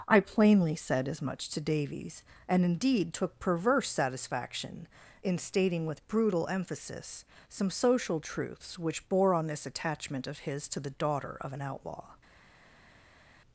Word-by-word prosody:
I 220 - +10
plainly 200 -5 +6
said 130 -4 -1
as 150 +3 -5
much 135 -3 -5
to 165 - -4
Davies, 155 0 -3 0.2
and 180 0 +4
indeed 175 -1 +2
took 185 +1 -3
perverse 200 +9 +2
satisfaction 130 - -3 0.3
in 185 -4 0
stating 180 -2 0
with 155 -3 -7
brutal 215 -6 +2
emphasis 185 -1 -6 0.3
some 200 -2 -1
social 245 -4 +2
truths 155 - -8
which 160 -2 -4
bore 190 0 +5
on 160 -2 +1
this 150 -2 -6
attachment 145 -2 -4
of 140 +2 -8
his 150 -2 -6
to - - -3
the 140 0 -7
daughter 145 -2 -2
of 135 - -8
an 135 - -8
outlaw. 135 -1 -10
165 Hz, 145 wpm, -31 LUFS, 145-190 Hz, 0.3 s, I